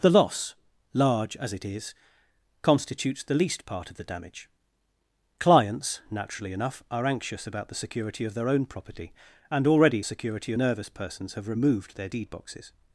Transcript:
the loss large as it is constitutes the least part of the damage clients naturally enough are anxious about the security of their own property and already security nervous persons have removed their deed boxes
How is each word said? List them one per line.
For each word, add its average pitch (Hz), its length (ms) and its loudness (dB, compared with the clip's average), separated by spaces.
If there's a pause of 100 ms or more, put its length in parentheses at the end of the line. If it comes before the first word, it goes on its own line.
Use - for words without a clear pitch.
the 185 80 8
loss 170 460 4 (400)
large 123 420 2
as 123 160 -6
it 95 100 -8
is 104 300 -8 (680)
constitutes - 600 0
the 139 120 -2
least 165 320 -2
part 92 240 -8
of - 60 -16
the - 60 -12
damage 87 460 -12 (880)
clients 127 720 6
naturally 101 440 -8
enough 117 360 -6
are 120 160 -4
anxious 120 400 -4
about 104 240 -8
the - 80 -10
security 110 480 -6
of 107 80 -6
their 117 160 -2
own 139 160 2
property - 480 -14 (380)
and 139 160 2
already 151 380 6
security 110 500 -6
nervous 120 320 0
persons - 460 -10
have 101 140 -8
removed 113 480 0
their 98 120 -8
deed 104 240 -8
boxes - 420 -16 (240)